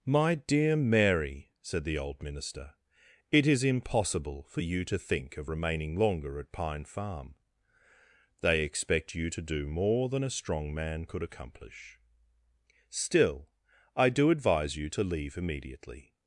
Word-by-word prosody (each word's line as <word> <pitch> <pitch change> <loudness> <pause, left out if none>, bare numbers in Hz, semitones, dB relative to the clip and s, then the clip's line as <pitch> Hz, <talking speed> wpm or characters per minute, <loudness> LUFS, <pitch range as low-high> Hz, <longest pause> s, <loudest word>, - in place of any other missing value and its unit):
"My 150 +5 +4
dear 150 0 +3
Mary," 100 - +3
said - - -4
the 80 -1 -2
old 70 0 -7
minister, 70 -1 -9 0.6
"it 150 -2 +8
is 140 -4 +5
impossible 90 - 0
for - - -4
you 90 +1 -2
to - - -1
think 65 0 -4
of 75 +1 -7
remaining 80 0 -3
longer 80 -10 0
at 70 - -13
Pine 75 -2 -5
Farm. 100 -10 -9 1.0
They 80 -2 +4
expect 75 - -1
you 80 0 -3
to 85 - -6
do 80 -3 -4
more 105 - +1
than 135 +1 -1
a 135 - -2
strong 80 - -4
man 80 +1 -5
could - - -6
accomplish. - - -15 0.9
Still, 70 +2 +2 0.5
I 130 -1 +6
do 145 +5 +5
advise 80 - +2
you 75 0 -5
to 110 - -1
leave 80 -7 -4
immediately. 70 -7 -9
80 Hz, 150 wpm, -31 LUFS, 75-120 Hz, 1.0 s, it